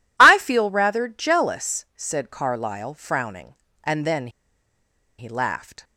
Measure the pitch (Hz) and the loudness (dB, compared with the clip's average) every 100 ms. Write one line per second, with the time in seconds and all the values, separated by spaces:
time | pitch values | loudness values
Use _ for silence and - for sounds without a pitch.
0 | _ - 277 392 - 240 208 196 202 220 | _ 8 8 8 2 0 0 2 0 0
1 | 240 220 302 339 202 87 - - - _ | -6 -6 0 2 2 -4 -8 -8 -10 _
2 | - 151 127 - 135 120 113 101 117 151 | -6 -6 -6 -6 -4 -4 -6 -8 -10 -14
3 | - 151 117 92 69 _ _ _ - 156 | -4 -4 -4 -10 -20 _ _ _ -6 -4
4 | 147 156 120 _ _ _ _ _ _ _ | -2 -4 -6 _ _ _ _ _ _ _
5 | _ _ 120 117 120 82 - - _ | _ _ -10 -4 -4 -4 -12 -20 _